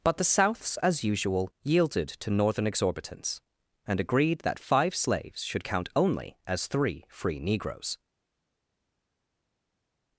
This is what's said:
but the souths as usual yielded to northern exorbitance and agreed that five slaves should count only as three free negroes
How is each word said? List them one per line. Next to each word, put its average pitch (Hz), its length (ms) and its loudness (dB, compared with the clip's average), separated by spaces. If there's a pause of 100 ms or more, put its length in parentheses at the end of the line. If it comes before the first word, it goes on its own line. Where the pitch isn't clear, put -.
but 165 140 2
the 185 60 -2
souths - 580 2
as 175 220 2
usual 95 480 0 (120)
yielded 147 440 2 (120)
to - 100 -6
northern 104 360 2
exorbitance - 760 -2 (440)
and 98 140 0
agreed 147 400 2
that - 200 -4
five 147 360 2
slaves - 460 -2
should - 220 -6
count 90 320 -4
only 131 500 0
as - 220 -4
three 120 420 -2
free 78 300 -4
negroes - 600 -4 (2250)